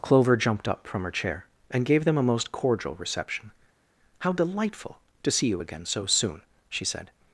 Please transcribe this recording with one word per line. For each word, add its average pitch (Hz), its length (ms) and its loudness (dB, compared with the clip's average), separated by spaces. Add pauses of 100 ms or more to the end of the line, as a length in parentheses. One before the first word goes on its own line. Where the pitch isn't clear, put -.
Clover 127 340 6
jumped 110 320 0
up - 200 -4
from 95 160 -4
her 90 80 -6
chair, - 340 -4 (240)
and 127 160 0
gave 151 200 4
them 156 120 4
a 139 60 2
most 120 280 2
cordial 107 440 0
reception. - 560 -8 (680)
"How 185 140 0
delightful 190 680 -2 (240)
to 143 80 0
see - 160 0
you 90 160 0
again 82 260 -10
so 98 220 -4
soon!" 98 340 -2 (300)
she - 140 -8
said. - 260 -8 (220)